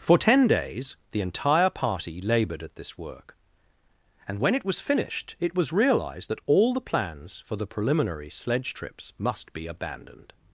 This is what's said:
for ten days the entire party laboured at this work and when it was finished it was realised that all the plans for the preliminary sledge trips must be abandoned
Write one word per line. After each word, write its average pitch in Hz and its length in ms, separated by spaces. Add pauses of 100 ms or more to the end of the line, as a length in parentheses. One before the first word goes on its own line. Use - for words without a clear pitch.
for 170 160
ten 254 320
days 90 480 (160)
the 107 80
entire 147 500
party 92 520
laboured 95 420
at 78 140
this - 200
work 73 400 (920)
and 101 100
when 160 160
it 269 80
was 190 160
finished - 640
it 175 140
was 156 180
realised 101 580
that - 160
all 214 300
the 254 120
plans 92 600
for 110 80
the 101 100
preliminary 104 640
sledge 123 460
trips - 440
must - 360
be 80 140
abandoned 65 680 (200)